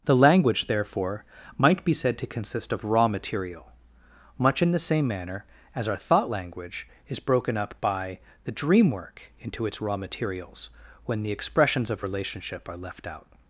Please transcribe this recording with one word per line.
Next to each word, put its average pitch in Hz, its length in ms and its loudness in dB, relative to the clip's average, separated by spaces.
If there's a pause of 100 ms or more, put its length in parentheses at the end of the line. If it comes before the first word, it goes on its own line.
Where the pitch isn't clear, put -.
The 139 100 6
language, 135 500 6
therefore, 104 600 -4 (320)
might 160 280 4
be 170 80 2
said 120 240 0
to - 100 -8
consist - 460 -6
of 107 100 -6
raw 113 240 4
material, 95 640 -6 (640)
much 131 280 2
in 170 80 2
the 175 80 0
same 156 260 0
manner 95 400 -6 (300)
as 113 120 -2
our 104 100 -2
thought 180 340 2
language 87 580 -8 (220)
is 117 100 -4
broken 123 380 0
up 104 220 -4
by 95 400 -4 (240)
the 131 80 -8
dream 170 400 4
work - 480 -12
into 113 260 -6
its 104 140 -6
raw 104 160 0
materials 95 760 -6 (360)
when 107 180 -2
the 104 80 -2
expressions 127 580 2
of 104 140 -4
relationship 95 680 -8
are 87 100 -10
left 90 300 -14
out. 76 200 -14 (220)